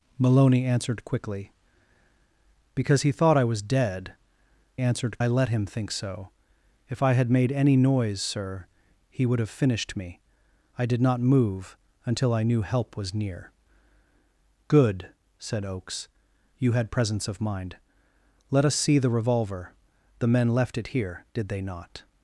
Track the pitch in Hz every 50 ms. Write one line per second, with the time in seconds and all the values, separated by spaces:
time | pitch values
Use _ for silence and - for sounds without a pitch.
0 | _ _ _ - 127 127 127 135 135 131 127 123 127 127 123 120 - - 117 101
1 | _ - - 117 - 110 101 98 95 - _ _ _ _ _ _ _ _ _ _
2 | _ _ _ _ _ _ _ _ _ _ _ _ _ _ _ 131 127 - 147 131
3 | - 143 131 - 165 160 156 139 123 117 117 107 101 104 135 135 127 104 92 95
4 | 92 - - _ _ _ _ _ _ _ _ _ _ _ _ - 127 123 120 -
5 | - 117 - _ 120 120 120 131 131 117 113 110 104 101 - 117 107 95 - -
6 | - 98 92 95 95 - _ _ _ _ _ _ _ _ _ _ _ _ 123 -
7 | 139 131 123 127 127 117 123 127 127 123 139 139 139 143 135 131 127 135 135 127
8 | 117 107 101 95 - - - 107 98 95 95 95 90 _ _ _ _ _ _ _
9 | _ _ _ - 131 117 123 113 110 - - - 151 135 120 104 - - - 101
10 | 92 87 85 _ _ _ _ _ _ _ _ _ _ _ _ - 123 117 123 117
11 | 123 131 127 120 120 127 139 135 123 104 95 95 95 - - _ _ _ _ _
12 | _ 123 117 - 135 123 117 110 110 113 120 113 101 - 131 127 113 _ - 107
13 | 101 90 92 107 107 98 87 92 92 - _ _ _ _ _ _ _ _ _ _
14 | _ _ _ _ _ _ _ _ _ _ _ _ _ _ 143 147 131 110 98 92
15 | - - _ _ _ _ _ _ - - 117 107 98 98 95 92 _ - - -
16 | - _ _ _ _ _ _ _ _ _ _ _ 127 120 117 123 117 104 - 127
17 | 120 104 107 101 - - 98 - 107 107 101 95 92 90 - _ _ _ _ _
18 | _ _ _ _ _ _ _ _ _ _ 131 135 139 - - - - - 147 143
19 | 127 127 117 117 110 123 123 117 110 98 95 90 87 - _ _ _ _ _ _
20 | _ _ _ _ 123 117 120 127 120 117 117 127 123 - - 120 104 - - 131
21 | 107 90 87 - _ _ _ 120 107 98 107 95 98 98 90 85 87 _ _ -
22 | _ _ _ _